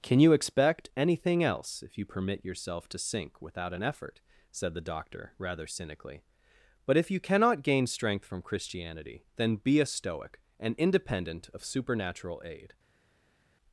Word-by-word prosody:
'Can 125 - +4
you 160 +2 +11
expect 150 +2 +3
anything 170 +3 +3
else 155 - -1
if - - -18
you 100 - -4
permit 95 +1 -5
yourself 90 -2 -8
to - - -9
sink - - -5
without 90 0 -7
an 90 - -6
effort?' - - -5 0.3
said 85 - -4
the 85 - -7
doctor, 80 -1 -9
rather 90 -4 -6
cynically; 80 -3 -10 0.6
'but 135 - +5
if 165 +3 +3
you 190 - 0
cannot 200 +1 +5
gain 135 -3 +4
strength 110 -4 -2
from 90 -1 -9
Christianity, 80 -3 -8
then 115 -1 +1
be 135 +8 +4
a 150 - +5
Stoic, - - -6 0.2
and 115 +2 -2
independent 95 - 0
of - - -14
supernatural 120 -8 -4
aid.' - - -14
110 Hz, 155 wpm, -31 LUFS, 90-150 Hz, 0.6 s, you